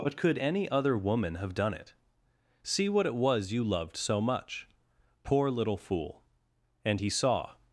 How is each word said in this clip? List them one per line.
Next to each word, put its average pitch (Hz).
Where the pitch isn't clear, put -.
But 143
could 165
any 175
other 135
woman 98
have 92
done 101
it? -
"See -
what 202
it 143
was 120
you 120
loved 87
so 104
much." -
Poor 139
little 110
fool! 80
And 104
he 101
saw. 110